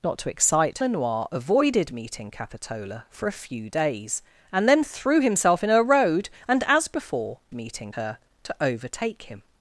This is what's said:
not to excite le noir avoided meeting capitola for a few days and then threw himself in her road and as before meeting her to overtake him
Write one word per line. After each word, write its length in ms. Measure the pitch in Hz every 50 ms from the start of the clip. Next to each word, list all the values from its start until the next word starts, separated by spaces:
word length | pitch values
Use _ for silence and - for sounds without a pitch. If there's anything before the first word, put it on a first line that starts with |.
| -
not 140 | 170 - -
to 100 | - -
excite 500 | - - - - 160 156 160 139 - -
le 80 | 262
noir 400 | 254 233 170 123 117 113 110 110 -
avoided 600 | - 127 123 147 - 269 294 294 254 226 165 -
meeting 400 | 120 117 113 113 - - 110 104
capitola 760 | - - 113 - - 113 - - 117 110 101 98 104 117 - _
for 180 | - - 214
a 60 | 208
few 360 | - - - - 131 113 110 107
days 540 | - 160 156 151 123 104 107 107 - - - _ _ _ _ _
and 160 | - 190 208 240
then 140 | 285 311
threw 380 | 294 - - - - 262 302 320
himself 420 | 262 240 202 165 - 180 175 170
in 60 | - 208
her 140 | 220 226
road 460 | 233 247 277 285 254 175 160 175 - - - - -
and 160 | - 254 262 -
as 200 | - 247 269 -
before 520 | - - 311 - - - 123 110 104 117 _ _ _
meeting 400 | - 120 113 113 - - 113 104
her 280 | - 117 110 110 110 - _ _ _ _
to 120 | _ - - _
overtake 600 | 156 135 120 110 131 123 - - 226 226 220 _
him 200 | - - 110 101 _ _ _ _